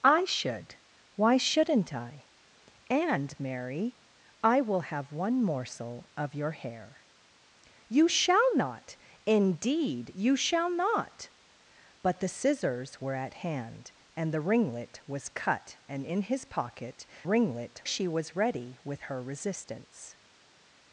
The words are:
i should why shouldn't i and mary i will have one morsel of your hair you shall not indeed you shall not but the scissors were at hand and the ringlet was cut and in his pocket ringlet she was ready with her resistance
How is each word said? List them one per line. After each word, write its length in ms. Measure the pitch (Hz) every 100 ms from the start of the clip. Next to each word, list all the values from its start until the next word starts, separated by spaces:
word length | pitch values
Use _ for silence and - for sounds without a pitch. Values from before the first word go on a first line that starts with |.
i 220 | 269 320
should 500 | 370 - - 107 - - _ - _
why 220 | - 214 254
shouldn't 560 | - 311 320 269 175
i 320 | 131 120 143 - _ _ _ - - -
and 500 | 277 339 180 139 -
mary 580 | 135 127 127 143 233 - _ _ _ _
i 160 | 226 254
will 220 | 226 185
have 320 | 147 147 135
one 300 | 151 196 254
morsel 680 | 208 139 120 - 117 120 - -
of 160 | 147
your 180 | 143 147
hair 520 | 151 127 117 107 - _ _ _ _ _ _ - - _
you 200 | 247 330
shall 480 | - - 370 508
not 420 | 349 143 113 - - - - -
indeed 840 | 214 196 160 233 320 262 123 117
you 200 | 185 226
shall 360 | 269 - 339 349
not 580 | 349 381 453 - - - _ _ _ _ - - _
but 180 | 185 175
the 100 | 185
scissors 720 | - 269 285 160 123 135 -
were 140 | 135
at 320 | 135 131 -
hand 460 | 170 143 117 107 - _ _
and 180 | - 160
the 80 | 156
ringlet 600 | 156 233 180 117 120 -
was 240 | - 139 -
cut 480 | - - 127 - - -
and 160 | 135
in 200 | 135 180
his 220 | 190 262
pocket 600 | - - 120 - 123 - - -
ringlet 600 | 156 226 208 117 120 -
she 240 | - - 185
was 280 | 160 160
ready 420 | 175 226 147 123 127
with 180 | 143 143 -
her 140 | 131
resistance 920 | 123 143 202 180 - 113 - - - - _ _ _ _ _ _ _